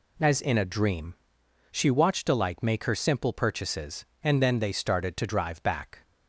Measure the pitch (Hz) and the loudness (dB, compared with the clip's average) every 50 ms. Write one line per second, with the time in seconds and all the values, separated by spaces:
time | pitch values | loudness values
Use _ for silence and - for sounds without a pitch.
0 | _ _ _ - 160 151 143 - - 147 123 110 98 90 - 107 104 104 92 80 | _ _ _ 0 2 2 2 2 0 0 2 2 0 0 0 0 0 0 0 -2
1 | 76 87 - _ _ _ _ _ _ _ _ _ _ _ - - - 147 123 131 | -8 -12 -14 _ _ _ _ _ _ _ _ _ _ _ -6 0 0 2 4 4
2 | 160 190 - - - - 127 117 98 90 90 - - 113 110 104 - - 110 - | 4 4 2 0 0 0 2 2 2 -2 -2 -2 0 0 0 0 0 -2 -2 0
3 | - - 143 123 - 127 - - 123 113 - - - - - 82 76 73 - - | 0 0 0 0 0 -4 -2 0 -2 -2 -2 -2 -8 -6 -6 -8 -8 -10 -12 -14
4 | - _ _ _ - 151 143 135 131 127 123 117 110 101 95 - - - 98 90 | -16 _ _ _ 0 0 2 4 4 4 2 2 0 -2 -2 -4 0 0 0 0
5 | 87 92 85 - 117 101 107 98 85 82 82 - _ 104 85 73 67 _ - - | 0 -4 -4 -4 -4 -2 -2 -2 -2 -2 -8 -4 _ -2 -2 -2 -8 _ -18 -20
6 | _ _ _ _ _ | _ _ _ _ _